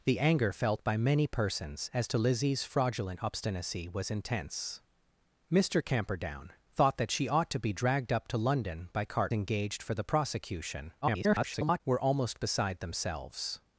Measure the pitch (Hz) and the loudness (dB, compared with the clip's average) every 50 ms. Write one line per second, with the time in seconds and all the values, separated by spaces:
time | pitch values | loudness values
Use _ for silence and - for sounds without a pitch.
0 | _ 139 123 87 131 156 165 147 120 101 - - 127 110 107 - - - 107 110 | _ 2 2 4 4 4 4 4 4 2 2 0 0 0 0 0 0 0 2 2
1 | 113 139 147 147 151 139 - - 107 95 - - 90 73 73 - - - - 123 | 4 4 4 4 2 2 2 0 0 0 0 -4 -6 -6 -8 -8 -10 -4 -2 -2
2 | 113 - - 120 110 123 127 110 139 143 139 135 - - - 143 127 127 117 - | -2 0 0 2 4 2 2 2 2 0 0 -2 -4 -2 0 0 0 2 0 -2
3 | 101 92 92 85 - 107 - - - 110 98 90 87 - - 92 82 87 85 101 | -4 -4 -4 -4 -6 -6 -6 -4 -4 -2 -2 -2 -4 -4 -6 -6 -6 -4 -4 -4
4 | 95 - 110 104 - - 123 101 80 - - - - - - - _ _ _ _ | -2 -2 -4 -4 -2 -2 -4 -4 -4 -6 -8 -8 -8 -8 -10 -12 _ _ _ _
5 | _ _ _ _ _ _ _ _ _ _ 160 185 190 - - 170 - - 139 117 | _ _ _ _ _ _ _ _ _ _ 2 2 4 4 0 0 2 2 0 0
6 | 98 - 98 82 92 80 71 69 67 85 - _ _ _ _ - 143 135 - - | 0 0 -4 -4 -4 -6 -6 -8 -12 -16 -20 _ _ _ _ 4 4 4 4 0
7 | 127 - - - 143 110 135 160 170 - - 131 - 110 95 - 123 123 135 139 | -2 -2 0 0 0 2 2 2 2 2 -2 -2 0 0 0 2 2 2 2 2
8 | 123 - 127 113 - - - 117 110 127 143 139 104 92 80 82 90 87 - 107 | 0 0 -2 -2 0 -2 -2 0 2 2 2 2 0 -2 -6 -8 -10 -4 -4 -4
9 | 104 - - 120 - - 117 107 101 - 110 104 104 104 - - - - 110 98 | -4 0 0 0 0 2 2 0 0 0 0 0 0 -2 -4 -8 -6 -4 -4 -4
10 | 104 - - 156 147 - - - - - 95 82 - - - 69 71 80 - _ | -2 2 2 2 2 0 -4 -6 -6 -6 -6 -6 -6 -6 -8 -8 -10 -10 -10 _
11 | - - 110 90 - 208 208 - 233 - - - - 151 175 - _ 131 127 - | 0 0 0 2 2 2 4 4 2 -2 -2 -2 0 0 0 0 _ 0 2 2
12 | - 135 139 139 127 110 - - - - - - 107 98 92 - - 87 85 - | 4 2 2 2 0 -2 -2 -4 -4 -2 0 0 0 0 -2 -4 -6 -6 -4 -4
13 | - 101 82 73 65 69 - - - - - - _ _ _ | -4 -4 -4 -4 -8 -10 -10 -8 -8 -8 -8 -10 _ _ _